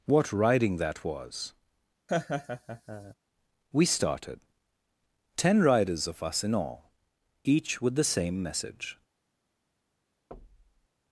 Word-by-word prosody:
What 145 -3 +3
riding 110 -2 +3
that 85 - -5
was! - - -7 2.2
We - - +5
started, - - -1 1.0
ten 200 +5 +5
riders 100 - +4
of 85 -1 -10
us 80 0 -1
in 110 +2 -1
all, 75 - -5 0.5
each 150 +3 +2
with 125 +1 -1
the 155 - +3
same 95 -5 0
message. 80 -5 -6
105 Hz, 90 wpm, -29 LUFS, 85-135 Hz, 2.2 s, We